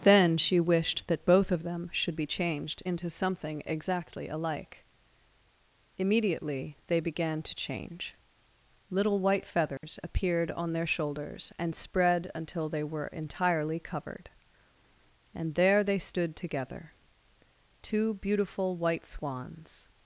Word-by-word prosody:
Then 190 -5 +9
she 175 +3 +5
wished 170 -1 +3
that 170 -3 0
both 190 +2 +7
of 175 -3 +1
them 175 0 -5
should 170 - 0
be 155 -1 -1
changed 160 -1 -2
into 175 -1 -3
something 160 -3 -2
exactly 170 +2 -3
alike! 155 -1 -5 1.1
Immediately 180 -9 +1
they 170 -1 +3
began 160 -1 -2
to - - -2
change. 170 +1 -6 0.8
Little 200 +2 +2
white 195 0 +2
feathers 155 -2 -1
appeared 170 -1 0
on 170 -1 -3
their 165 0 -1
shoulders 150 -2 -1
and 165 -1 -2
spread 175 0 +2
until 160 0 -4
they 150 -1 -2
were 150 -1 -4
entirely 160 0 0
covered; - - -8 1.0
and 160 -2 -4
there 195 +4 +7
they 200 -1 +1
stood 170 -2 -1
together, 160 +1 -6 0.9
two 220 0 +1
beautiful 195 -2 0
white 170 -1 0
swans 145 +3 -7
170 Hz, 125 wpm, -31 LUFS, 155-185 Hz, 1.1 s, Then